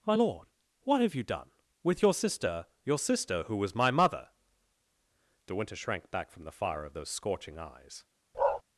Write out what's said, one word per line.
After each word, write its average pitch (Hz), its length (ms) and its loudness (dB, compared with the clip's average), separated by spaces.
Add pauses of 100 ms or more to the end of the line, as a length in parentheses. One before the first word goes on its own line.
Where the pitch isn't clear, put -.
My 214 100 4
lord, 202 340 2 (360)
what 269 180 4
have 214 140 2
you 120 100 -2
done 73 260 -6 (320)
with 175 180 2
your 202 120 8
sister, 85 540 -2 (180)
your 143 140 0
sister, 92 460 0
who 110 120 -2
was 98 180 0
my 123 160 4
mother?" 135 380 0 (1160)
De 95 120 -6
Winter 104 180 -4
shrank 92 340 -8
back 90 220 -6
from 85 140 -18
the 78 100 -12
fire 80 300 -4
of 73 100 -16
those 76 160 -10
scorching 87 500 -6
eyes. 65 460 -16 (720)